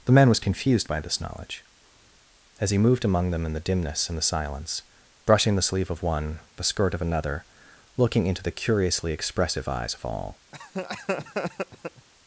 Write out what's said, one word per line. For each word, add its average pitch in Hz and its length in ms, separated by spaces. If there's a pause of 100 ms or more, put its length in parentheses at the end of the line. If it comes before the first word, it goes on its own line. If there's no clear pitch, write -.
The 123 60
man 131 180
was 110 100
confused 110 500
by 78 140
this - 180
knowledge, - 460 (920)
as 101 120
he 101 80
moved 120 260
among 90 280
them 82 140
in 80 60
the 78 80
dimness 87 480
and 82 100
the 80 40
silence, 73 640 (420)
brushing 107 300
the 92 60
sleeve 95 280
of 85 120
one, 78 380 (160)
the - 80
skirt 92 300
of 82 80
another, 78 420 (540)
looking 117 280
into 92 160
the 87 100
curiously 92 600
expressive - 560
eyes 60 260
of - 120
all. 50 340 (1900)